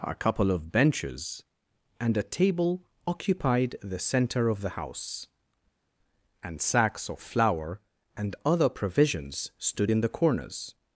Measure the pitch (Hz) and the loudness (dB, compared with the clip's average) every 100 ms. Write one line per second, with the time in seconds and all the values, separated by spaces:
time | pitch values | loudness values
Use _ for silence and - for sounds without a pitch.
0 | - - 110 110 98 90 80 113 151 - | -6 -2 -2 2 2 2 0 4 4 2
1 | 69 67 - - _ _ _ _ _ _ | -6 -8 -12 -14 _ _ _ _ _ _
2 | 120 107 - - 196 175 175 180 _ _ | 0 0 -2 0 2 2 0 -2 _ _
3 | - 175 - 185 139 123 127 - 98 90 | -6 -4 -2 0 2 2 2 -2 -6 -4
4 | - 127 123 127 117 104 98 - 71 - | 0 2 2 2 2 2 -2 -4 -8 -8
5 | - - - _ _ _ _ _ _ _ | -12 -12 -14 _ _ _ _ _ _ _
6 | _ _ _ _ 87 78 - 123 110 - | _ _ _ _ -10 -6 0 2 2 0
7 | - 80 - 120 113 82 78 98 _ _ | -10 -10 -4 2 2 2 -4 -8 _ _
8 | _ - 104 - 147 170 135 - 98 113 | _ -6 -6 -2 0 2 2 0 -2 4
9 | 151 82 69 - - _ - - 101 110 | 4 2 -6 -10 -12 _ -6 0 2 2
10 | 113 - 165 107 64 - - _ _ | 0 2 2 2 -4 -12 -14 _ _